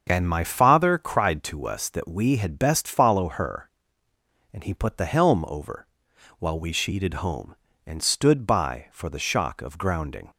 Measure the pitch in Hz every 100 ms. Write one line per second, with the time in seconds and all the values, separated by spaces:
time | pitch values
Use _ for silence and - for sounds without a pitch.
0 | - 90 87 85 85 - 127 156 175 175
1 | - - 101 80 - 73 62 52 - -
2 | - 85 120 135 95 71 135 156 - -
3 | 123 98 87 - 73 50 - _ _ _
4 | _ _ _ _ _ - - 95 113 -
5 | 90 156 175 101 78 73 - - - _
6 | _ _ - _ 85 80 82 82 - 95
7 | 95 73 92 67 - - _ _ - 80
8 | - - 143 143 107 101 71 60 - -
9 | 82 69 - 113 73 - 64 80 95 85
10 | 73 50 50